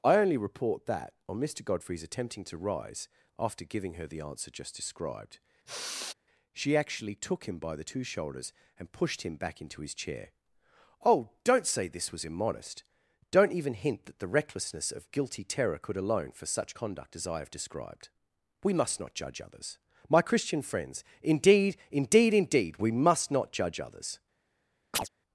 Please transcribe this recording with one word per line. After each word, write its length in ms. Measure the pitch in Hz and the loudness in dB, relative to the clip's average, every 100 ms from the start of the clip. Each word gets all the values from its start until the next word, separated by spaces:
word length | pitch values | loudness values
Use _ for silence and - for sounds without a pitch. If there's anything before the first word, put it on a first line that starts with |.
I 120 | 127 | 8
only 220 | 196 196 139 | 6 6 2
report 500 | 101 - 117 95 - | 0 -2 -2 0 -2
that, 260 | 95 - _ - | -4 -6 _ -8
on 80 | 104 | -4
Mister 260 | 151 - | -4 -6
Godfrey's 380 | 104 90 - 85 | -2 -2 -2 -8
attempting 420 | 80 - 120 - | -6 -6 -6 -8
to 120 | 92 82 | -10 -6
rise, 500 | 98 82 50 - - _ _ - | -4 -4 -6 -12 -14 _ _ -4
after 260 | 113 - | -4 -4
giving 300 | 80 110 92 | -8 -6 -6
her 140 | 85 76 | -8 -8
the 140 | 78 | -8
answer 280 | 73 67 - | -8 -8 -10
just 260 | - 67 | -10 -14
described, 640 | - - - 80 52 52 - _ _ - - - - - - _ _ _ | -10 -12 -6 -6 -6 -14 -20 _ _ -14 -10 -8 -8 -10 -12 _ _ _
she 220 | - 139 | -4 2
actually 400 | 147 147 - 107 | 2 2 -6 -6
took 300 | - - 180 | -8 -6 -4
him 140 | - 87 | -4 -6
by 180 | 82 78 | -6 -6
the 80 | |
two 200 | 80 135 | -8 -8
shoulders, 520 | 123 - 78 65 62 _ _ _ | -6 -6 -6 -8 -12 _ _ _
and 140 | 87 | -16
pushed 300 | - 175 - | -4 -4 -2
him 140 | 90 78 | -8 -6
back 240 | 87 - | -8 -8
into 220 | 73 - | -16 -12
his 120 | 76 | -12
chair, 360 | - - 64 50 _ _ _ _ _ _ _ | -8 -8 -8 -12 _ _ _ _ _ _ _
Oh, 300 | 226 185 113 _ | 4 4 2 _
don't 220 | - 254 - | 2 2 2
say 220 | - 90 | -2 -2
this 240 | 87 - | -4 -8
was 120 | 82 | -8
immodest! 580 | 80 82 107 60 - - _ _ _ _ _ | -8 -2 -2 -4 -10 -16 _ _ _ _ _
don't 220 | 185 202 | 6 6
even 220 | 175 139 | 2 -4
hint 320 | 107 143 117 - | -2 -2 -2 -8
that 140 | - | -10
the 80 | 90 | 0
recklessness 600 | 131 - 92 - 80 - | 0 0 -8 -8 -6 -8
of 220 | - - | -8 -6
guilty 320 | 143 131 - | -4 -4 -6
terror 340 | 95 - 117 78 | -6 -2 0 -2
could 200 | - 95 | -6 -4
alone 340 | 98 107 67 | 0 -2 -2
for 140 | - - | -10 -6
such 300 | - - | -4 -6
conduct 420 | - 110 80 67 | -8 -8 -8 -12
as 100 | - | -10
I 140 | 87 80 | -6 -6
have 100 | 73 | -6
described! 600 | - - 73 50 50 - _ _ _ _ _ | -12 -10 -10 -12 -14 -20 _ _ _ _ _
We 100 | 202 | 0
must 260 | 175 123 - | 2 0 -2
not 160 | 73 | -6
judge 260 | - 69 - | -8 -8 -10
others. 380 | - - - - _ _ - | -14 -14 -16 -16 _ _ 4
My 120 | 160 | 4
Christian 400 | - 233 - 156 | 6 0 2 -4
friends, 420 | - 98 67 67 - - | -2 -4 -4 -10 -16 -4
indeed, 520 | 151 156 190 202 196 - - | 2 6 8 8 6 -2 -4
indeed, 460 | 143 139 220 233 | -2 8 8 10
indeed, 420 | 214 170 139 87 73 | 6 6 4 2 0
we 140 | 113 | 2
must 400 | 117 160 165 - | 6 6 6 2
not 200 | 139 - | 0 0
judge 280 | - 90 - | -2 -2 -2
others! 420 | 60 - - - _ _ _ _ _ _ _ - - _ _ | -10 -10 -12 -12 _ _ _ _ _ _ _ -4 -4 _ _